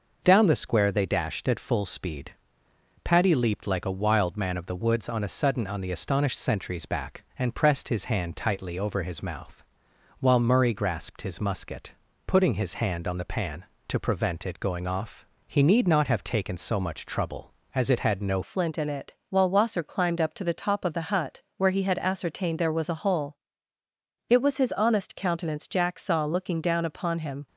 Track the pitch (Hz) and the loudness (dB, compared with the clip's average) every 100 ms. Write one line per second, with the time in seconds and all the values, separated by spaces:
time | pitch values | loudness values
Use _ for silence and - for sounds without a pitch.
0 | _ _ - 196 208 131 - 113 101 101 | _ _ 6 6 6 2 2 4 4 2
1 | 95 95 80 - - 120 - 110 101 - | 0 0 -2 -4 -2 -2 0 -2 0 -4
2 | 90 73 - - _ _ _ _ _ _ | -4 -6 -10 -18 _ _ _ _ _ _
3 | - 170 185 143 120 104 - 92 95 95 | 2 4 4 4 2 0 -2 -2 -2 0
4 | 107 110 90 98 92 90 92 90 113 117 | 2 2 2 0 -2 -2 -4 -2 0 0
5 | - 113 101 - 143 135 95 101 92 90 | -2 -4 -4 0 0 0 -4 -4 -4 -4
6 | - 139 143 - - 104 - 87 - 80 | 0 0 0 -2 0 -2 -2 -8 -4 -6
7 | 67 - _ - 127 - 151 139 - 113 | -6 -14 _ -4 -4 2 2 2 -2 -4
8 | - 104 85 - 113 98 90 87 104 98 | 0 -2 -2 -2 -2 -2 -4 -4 -2 -2
9 | 87 85 92 78 - - _ _ _ _ | -4 -6 -6 -8 -12 -20 _ _ _ _
10 | _ _ 131 123 117 127 127 104 98 92 | _ _ 2 4 4 4 2 2 -2 -2
11 | - - 98 - 104 92 - 65 - - | -6 -8 -8 -2 -2 -2 -6 -10 -12 -20
12 | _ _ - 190 180 95 95 - 107 85 | _ _ 0 4 4 0 -2 -2 -2 -2
13 | 85 90 90 - 87 76 - _ - 117 | -4 -4 -4 -4 -4 -8 -14 _ -6 -4
14 | - 92 101 85 95 85 98 87 90 92 | -2 0 -2 -2 -6 -4 -4 -2 -2 -4
15 | 104 - _ _ _ 151 143 226 185 151 | -4 -12 _ _ _ 2 4 4 4 2
16 | 147 117 - 113 98 90 - 104 92 80 | 2 0 0 -2 -2 -4 -2 0 -2 -4
17 | - - 82 71 - _ _ 131 120 123 | -6 -4 -4 -6 -12 _ _ -2 2 2
18 | 120 98 101 95 - 190 165 156 151 143 | 2 0 0 0 0 -2 -2 -2 -4 -4
19 | - _ _ 190 185 196 226 - 151 - | -10 _ _ 2 4 4 2 -2 -4 -2
20 | 175 170 160 - 170 170 - 202 175 160 | 0 2 -2 -2 -4 -2 -2 -2 -2 -4
21 | 160 196 143 - _ _ 190 190 190 180 | -2 -2 -2 -8 _ _ 0 2 0 0
22 | 185 190 170 - 175 160 165 160 160 160 | -2 -2 -6 -2 -4 0 0 0 -2 -2
23 | 202 175 147 - _ _ _ _ _ _ | 0 0 -2 -10 _ _ _ _ _ _
24 | _ _ _ 240 269 277 254 - 226 214 | _ _ _ 4 4 2 0 2 2 2
25 | - - 185 170 160 151 - 185 175 - | -2 -4 -2 0 -2 -4 -2 0 0 -2
26 | - 165 151 180 - 165 170 170 165 - | -2 0 2 -2 0 0 0 0 -2 -2
27 | 175 170 156 139 143 | -2 -2 -4 -6 -10